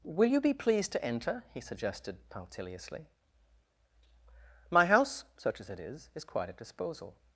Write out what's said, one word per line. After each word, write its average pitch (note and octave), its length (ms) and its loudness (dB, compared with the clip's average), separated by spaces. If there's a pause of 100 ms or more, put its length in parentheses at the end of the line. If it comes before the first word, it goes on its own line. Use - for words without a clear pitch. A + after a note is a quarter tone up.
"Will G3 260 2
you C#4 120 4
be C#4+ 120 4
pleased A3 400 2
to - 120 -2
enter?" A#2 380 -2 (100)
he C3 80 -8
suggested G2 560 -6 (120)
punctiliously. F#2 760 -12 (1600)
"My F3 160 8
house, A3 400 4 (120)
such - 240 -2
as - 80 -12
it F#2 100 -8
is, G#2 360 -10
is D#3 80 -10
quite - 260 -4
at - 80 -14
disposal. - 580 -8 (200)